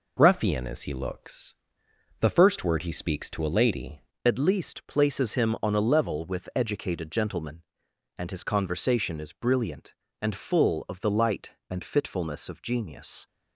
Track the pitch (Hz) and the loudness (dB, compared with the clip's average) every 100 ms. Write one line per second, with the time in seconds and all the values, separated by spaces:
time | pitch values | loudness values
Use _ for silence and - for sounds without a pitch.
0 | _ - 156 190 98 67 62 57 - 67 | _ 6 6 6 0 0 -2 -6 -6 -4
1 | 64 - - - - - _ _ _ _ | -4 -6 -12 -10 -10 -14 _ _ _ _
2 | _ _ 107 - 196 - 90 80 82 80 | _ _ 2 6 6 4 0 0 0 -2
3 | - 76 - - 78 90 120 71 65 71 | 0 -2 -4 -4 0 2 2 0 -8 -14
4 | _ _ 123 110 156 202 - - - 147 | _ _ 0 2 0 0 -2 -6 -6 2
5 | 147 - 120 - 113 113 107 107 110 151 | 2 2 0 2 0 0 2 2 4 2
6 | 104 78 82 92 - 127 113 104 98 85 | 2 -4 -4 -6 -4 -4 -2 -2 -4 -4
7 | 80 - 110 90 78 80 _ _ _ _ | -2 -2 -2 -2 -6 -10 _ _ _ _
8 | _ - 90 95 - 104 95 90 - 123 | _ -8 -6 -6 -2 0 0 -2 0 0
9 | - 78 78 - 120 131 101 69 - _ | 0 -6 -8 -4 0 0 0 -6 -16 _
10 | _ _ 110 101 - 175 117 80 - 98 | _ _ -4 -4 0 4 4 2 -4 -2
11 | 107 104 113 101 - _ _ 92 - 143 | 0 2 2 0 -8 _ _ -6 2 0
12 | - 95 82 73 - 85 - 123 95 64 | 2 -2 -2 -4 -8 -8 -4 -4 -4 -8
13 | - - - _ _ | -6 -6 -8 _ _